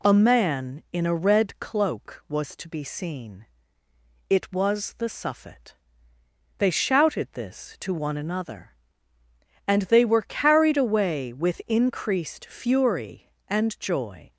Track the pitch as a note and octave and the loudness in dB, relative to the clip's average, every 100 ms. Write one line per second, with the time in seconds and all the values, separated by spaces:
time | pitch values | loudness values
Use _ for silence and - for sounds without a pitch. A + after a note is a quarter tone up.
0 | G3+ G3+ A3 B3 F#3 C3+ C3 C#3 _ F3 | 6 6 6 4 2 -2 -4 -10 _ -2
1 | E3+ E3+ F#3 G#3+ G#3 - - G#3+ G3 A2 | 0 0 4 4 2 -6 -8 -2 -2 -4
2 | - - _ D3 D3 - E3 D#3+ C#3+ - | -10 -20 _ -6 -6 -10 -10 -10 -10 -10
3 | F3 C#3+ A2+ F#2+ A2 _ _ _ _ _ | -8 -8 -12 -16 -20 _ _ _ _ _
4 | _ _ _ F#3+ - F#3 G3 G#3 - - | _ _ _ 0 0 -2 0 -2 -8 -8
5 | A#3 - C#3 A#2+ E2+ - - _ _ _ | -8 -6 -8 -8 -16 -20 -20 _ _ _
6 | _ _ _ _ _ _ G3 - - C4+ | _ _ _ _ _ _ 0 0 0 2
7 | G#3 G3 C3+ - G2+ - - - - E3+ | 2 0 -6 -8 -10 -12 -20 -10 -6 -4
8 | D3 D3 D#3 F3+ F3+ G#2 A2+ _ _ _ | -4 -4 -4 -6 -8 -12 -16 _ _ _
9 | _ _ _ _ _ _ - G3+ F#3+ A#3 | _ _ _ _ _ _ -2 0 4 4
10 | A#3+ A3+ - - D4 D#4 D#4 C#4+ A#3+ G#3+ | 6 2 0 0 4 6 4 2 2 2
11 | F#3+ D3+ B2+ B2 F3 - - A3+ B3+ - | 0 -2 -4 0 -2 -2 -2 2 2 0
12 | - F#3+ D#3 - - - A#3 C4 C4 E3 | -2 -2 -4 -12 -20 -8 0 2 2 0
13 | G#2 G2 _ _ _ G#3 A3+ - - D#3+ | -6 -12 _ _ _ -2 0 -4 -4 -2
14 | A2 E2 C#2+ | -2 -10 -20